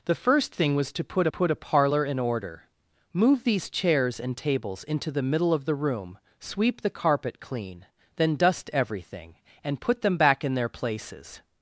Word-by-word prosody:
The 170 - +2
first 260 - +2
thing 145 -5 +2
was 140 -2 -1
to 165 - -3
put 180 0 0
put 175 +1 +1
a - - +2
parlor 145 0 +3
in 140 -2 -3
order." 110 -10 -3 0.5
Move 240 +7 +4
these 215 -9 0
chairs 140 -9 +1
and 125 +1 -5
tables 120 -9 -3
into 155 +1 -4
the 145 0 -2
middle 160 +6 +1
of 150 -2 -1
the 155 - +1
room, 115 -11 -4 0.2
sweep 220 +5 -1
the 205 - -1
carpet 150 -4 -1
clean, 95 -7 -9 0.3
then 160 -2 +2
dust 180 +1 +2
everything, 95 - -4 0.3
and 140 -1 -4
put 240 0 0
them 200 -4 +2
back 145 -3 +5
in 135 -2 -1
their 120 -2 0
places 110 -4 -8
145 Hz, 185 wpm, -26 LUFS, 125-170 Hz, 0.5 s, back